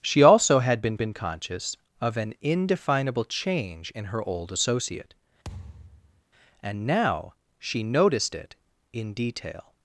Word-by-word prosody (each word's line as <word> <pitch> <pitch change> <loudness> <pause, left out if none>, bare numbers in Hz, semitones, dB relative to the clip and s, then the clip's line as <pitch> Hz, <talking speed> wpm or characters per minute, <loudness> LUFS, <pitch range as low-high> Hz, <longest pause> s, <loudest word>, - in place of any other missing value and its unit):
She 145 - +5
also 150 -5 +9
had 125 -3 +1
been 110 -1 -2
been 110 -1 -4
conscious - - -7 0.2
of 115 0 -2
an 110 -1 -4
indefinable 145 - 0
change 95 - -4
in 110 -2 -11
her 110 +2 -5
old 85 -2 -7
associate, 120 +6 -2 1.5
and 105 +1 -7
now - - 0 0.3
she 115 - -4
noticed 150 - +2
it - - -13 0.4
in 110 -3 -8
detail. 120 +1 -7
115 Hz, 130 wpm, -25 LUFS, 105-140 Hz, 1.5 s, also